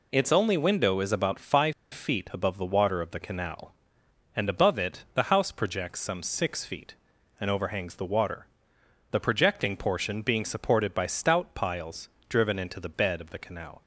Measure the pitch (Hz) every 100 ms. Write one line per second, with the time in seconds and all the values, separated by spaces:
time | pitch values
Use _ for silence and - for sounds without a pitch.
0 | _ 135 131 165 220 180 160 202 107 95
1 | 98 101 95 - - 139 156 151 _ -
2 | - 110 - 95 95 95 92 98 101 90
3 | 82 87 - 92 87 78 - _ _ _
4 | _ _ _ - 101 95 190 143 90 -
5 | - - - 196 196 - 104 98 90 -
6 | - 90 - - 170 - - 90 - -
7 | _ _ _ _ 101 101 92 101 87 -
8 | 90 104 104 - - _ _ _ _ _
9 | _ 104 - 110 180 - 101 98 107 90
10 | - 104 113 110 107 - - 113 101 95
11 | 90 - - 170 - - 92 87 80 -
12 | - _ _ 120 107 95 92 - 85 -
13 | 101 85 80 85 - 87 80 -